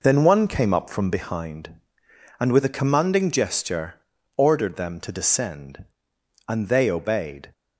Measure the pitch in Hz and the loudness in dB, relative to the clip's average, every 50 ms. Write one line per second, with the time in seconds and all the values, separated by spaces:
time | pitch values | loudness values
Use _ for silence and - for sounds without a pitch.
0 | - 135 135 143 151 170 196 214 220 202 - - 123 101 92 82 - - - - | 6 6 4 6 6 6 6 6 2 0 0 0 2 2 2 0 -2 -4 -4 -2
1 | 98 92 85 90 - - 92 85 82 80 76 78 78 - - - _ _ _ _ | -2 0 -2 -4 -4 -6 -6 -6 -6 -8 -10 -12 -14 -16 -20 -20 _ _ _ _
2 | _ _ _ _ - - - _ 120 123 123 135 - 131 135 - 135 135 143 147 | _ _ _ _ -20 -20 -6 _ 0 4 4 4 2 2 -4 -2 0 2 2 2
3 | 170 190 190 190 190 175 - 131 110 92 - - - - 90 82 80 85 - _ | 2 2 0 0 0 0 0 0 -2 -2 -2 -6 -4 -4 -4 -6 -6 -8 -14 _
4 | _ _ _ _ _ _ _ - 139 151 160 131 113 92 82 - 90 87 85 87 | _ _ _ _ _ _ _ 2 4 4 4 2 0 -4 -4 -6 -6 -6 -6 -8
5 | - - 87 92 - - - - 123 98 78 71 71 69 65 - - _ _ _ | -10 -10 -8 -4 -2 0 0 0 -2 -6 -8 -10 -14 -16 -16 -18 -20 _ _ _
6 | _ _ _ _ _ _ _ _ _ - 113 110 104 90 120 131 131 107 90 82 | _ _ _ _ _ _ _ _ _ -4 -4 -2 0 2 2 2 4 2 0 -2
7 | 78 107 110 107 85 76 71 69 67 - _ _ _ _ _ | -2 -2 -2 -2 -4 -6 -10 -14 -18 -20 _ _ _ _ _